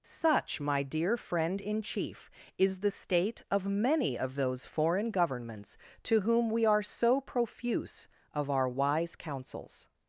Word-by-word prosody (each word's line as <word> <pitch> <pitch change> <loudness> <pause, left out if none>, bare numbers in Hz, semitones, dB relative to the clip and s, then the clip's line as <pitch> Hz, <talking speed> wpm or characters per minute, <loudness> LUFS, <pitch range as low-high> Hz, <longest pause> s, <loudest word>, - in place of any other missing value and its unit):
Such, 315 - +1
my 145 -1 +1
dear 160 - 0
friend, 175 -3 -1
in 210 +2 -2
chief, 210 - -5 0.3
is 190 0 +3
the 205 +1 +2
state 195 +2 0
of 200 0 +1
many 250 +9 +2
of 130 +1 -3
those 130 -2 0
foreign 175 +8 +1
governments 120 - -2 0.3
to 220 -2 +4
whom 230 +2 +3
we 225 +1 +1
are 210 -1 +5
so 240 +5 +3
profuse 240 -2 -2 0.2
of 145 -1 -2
our 135 -2 +2
wise 145 +6 +1
counsels. 140 -5 -6
190 Hz, 150 wpm, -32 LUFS, 145-220 Hz, 0.3 s, are